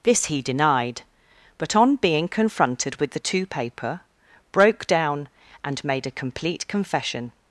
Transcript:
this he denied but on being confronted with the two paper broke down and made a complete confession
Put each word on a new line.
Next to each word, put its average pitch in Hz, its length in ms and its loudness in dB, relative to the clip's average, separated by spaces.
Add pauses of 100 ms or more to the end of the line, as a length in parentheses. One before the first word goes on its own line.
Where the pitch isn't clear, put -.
this 226 220 4
he 147 160 -2
denied 127 640 0 (540)
but - 180 -6
on 247 200 6
being 165 320 2
confronted 143 720 0
with 143 120 -2
the - 80 -8
two 190 260 -2
paper 123 560 -6 (500)
broke 214 360 4
down 147 420 0 (340)
and 139 200 -6
made 135 240 -4
a 131 40 -8
complete - 560 -6
confession 127 680 -4 (160)